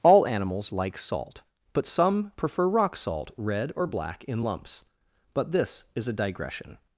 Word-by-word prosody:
All 190 +5 +12
animals 100 0 -2
like 95 -2 -2
salt, - - -5 0.3
but - - +1
some 200 +4 +3
prefer 180 +3 +1
rock 200 -1 +4
salt, 75 -2 -2
red 105 -1 -1
or 180 - +1
black 175 - -5
in 115 -3 -2
lumps. 110 -6 -4 0.5
But - - -1
this - - +1
is 115 -1 -3
a 120 - 0
digression. 100 -4 -5
115 Hz, 165 wpm, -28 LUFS, -, 0.5 s, All